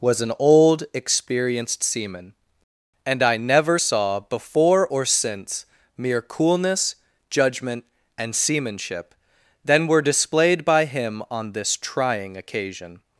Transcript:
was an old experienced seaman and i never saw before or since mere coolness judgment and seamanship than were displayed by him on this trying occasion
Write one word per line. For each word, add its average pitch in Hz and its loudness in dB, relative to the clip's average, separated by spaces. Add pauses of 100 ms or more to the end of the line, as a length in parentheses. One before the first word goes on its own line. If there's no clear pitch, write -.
was 120 2
an 113 -4
old 156 6 (100)
experienced 123 -2
seaman 95 -8 (720)
and 131 -2
i 117 4
never 151 2
saw 101 -2
before 165 2
or 135 -4
since - -4 (320)
mere 123 -2
coolness 180 0 (340)
judgment 127 -2 (320)
and 113 -6
seamanship 107 -4 (480)
than 156 2
were 156 4
displayed 156 0
by 156 2
him 117 -6
on 110 -8
this 104 -4
trying 104 -4
occasion 92 -10 (200)